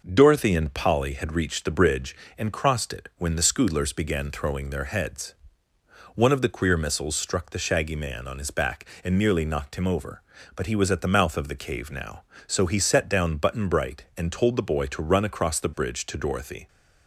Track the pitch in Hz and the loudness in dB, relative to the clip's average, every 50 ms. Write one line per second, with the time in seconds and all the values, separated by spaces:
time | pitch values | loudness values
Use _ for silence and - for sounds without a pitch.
0 | _ 90 90 113 139 151 151 139 - 110 90 80 78 73 - - - 92 82 71 | _ 2 6 8 8 8 8 6 2 2 2 2 0 -2 -4 0 2 2 2 2
1 | 69 71 69 - - 80 78 85 80 69 - - - - 78 76 90 78 67 65 | 0 -4 -6 -6 -6 -2 -2 -2 -2 -2 -6 -6 -6 -4 4 4 4 4 4 0
2 | 64 - - - - - - - 113 104 - - - 139 131 117 - - - - | -6 -10 -14 -16 -20 -20 -10 -6 -6 -6 -6 0 2 2 2 2 -2 -6 -8 -12
3 | _ - _ _ 87 82 82 80 82 - - - 135 95 80 73 71 73 - - | _ -18 _ _ -2 -2 0 2 2 2 4 4 2 2 2 0 -2 -2 -2 -4
4 | 80 - 80 71 71 71 - - - 76 71 69 69 69 71 69 69 69 - 101 | -4 -2 -2 -4 -4 -6 -6 -4 -4 -2 -2 -4 -6 -6 -6 -6 -6 -4 -4 -4
5 | 78 57 - - - - _ _ - - _ _ _ _ _ _ _ _ _ - | -4 -4 -8 -12 -14 -14 _ _ -20 -20 _ _ _ _ _ _ _ _ _ -20
6 | - - _ - 113 131 143 131 123 - - - - 92 87 82 78 76 - - | -20 -14 _ 4 4 4 6 4 2 -2 0 2 2 4 4 2 2 -2 -4 -4
7 | 67 76 76 - - - - 87 - - - 90 - - 92 82 78 78 80 76 | -4 -4 -4 -6 -4 -4 -4 -4 -4 -6 -8 -8 -2 0 0 0 0 -2 -4 -6
8 | 73 69 60 58 64 65 65 67 71 - - - 76 62 60 - - - - - | -6 -6 -8 -10 -10 -10 -10 -8 -8 -6 -2 -2 -2 -2 -4 -8 -16 -20 -20 -8
9 | - 90 92 95 107 107 95 82 78 78 78 73 71 - - - 90 92 90 78 | -2 0 2 4 4 4 4 2 2 0 -2 -4 -6 -6 -6 -4 -2 0 -2 -2
10 | - - - - _ _ _ - - - - - 92 - 107 101 95 92 95 85 | -4 -8 -14 -16 _ _ _ -20 -20 -16 -10 -8 -4 -2 2 2 2 2 2 0
11 | - 95 98 101 92 85 - 80 71 71 71 69 - - 71 58 60 - 69 65 | 0 2 4 4 4 2 0 -4 -6 -6 -8 -10 -8 -8 -8 -8 -8 -10 -10 -10
12 | - 52 - - _ _ - - - - - - 95 87 110 98 - - - 139 | -10 -12 -14 -16 _ _ -20 -20 -8 -4 0 0 2 2 2 0 2 4 2 2
13 | - - 110 95 87 82 80 73 - - - 117 104 90 85 78 67 64 64 - | 2 2 0 2 2 0 0 0 0 -2 0 -2 -2 0 2 0 0 -2 -8 -14
14 | - _ _ - 85 85 - - 123 120 120 120 107 - 78 71 71 69 - - | -20 _ _ -4 -4 -4 0 2 2 2 2 0 -2 0 0 0 0 -2 -4 -6
15 | 80 78 90 98 107 101 - - 87 82 80 - - 80 76 - 69 62 58 - | 0 2 2 2 2 -2 -4 -2 -2 -2 -2 -2 -4 -4 -4 -4 -4 -4 -4 -8
16 | - - - 76 - 73 67 62 62 - 55 50 - _ _ _ _ _ _ _ | -8 -8 -8 -6 -4 -4 -4 -6 -8 -10 -14 -14 -16 _ _ _ _ _ _ _
17 | _ | _